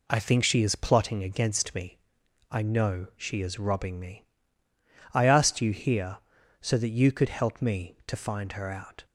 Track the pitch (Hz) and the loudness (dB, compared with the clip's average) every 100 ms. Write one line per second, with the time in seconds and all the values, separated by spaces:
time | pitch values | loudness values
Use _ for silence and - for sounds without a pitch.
0 | _ 110 - 123 - 127 107 - - 120 | _ -4 2 2 4 2 0 -2 4 2
1 | - 107 95 98 113 104 - - 92 _ | 4 -6 -4 -2 -2 -2 -4 -6 -12 _
2 | _ _ _ _ _ 123 107 113 107 92 | _ _ _ _ _ -4 0 2 0 -2
3 | 92 _ - 107 90 98 101 98 95 90 | -8 _ -8 -4 -4 -4 -2 -2 -4 -8
4 | 90 98 _ _ _ _ _ _ _ - | -12 -16 _ _ _ _ _ _ _ -20
5 | - 127 123 147 143 - 110 104 - 113 | -4 2 6 6 4 0 -2 0 0 0
6 | 90 87 _ _ _ _ - 123 117 113 | -2 -10 _ _ _ _ -2 0 0 4
7 | 135 - 135 - 113 - 123 98 87 - | 4 4 -2 0 -2 0 -2 -2 -6 -16
8 | - - - 104 98 98 98 95 98 - | -10 -8 -6 -6 -6 -8 -8 -8 -12 -20
9 | - | -20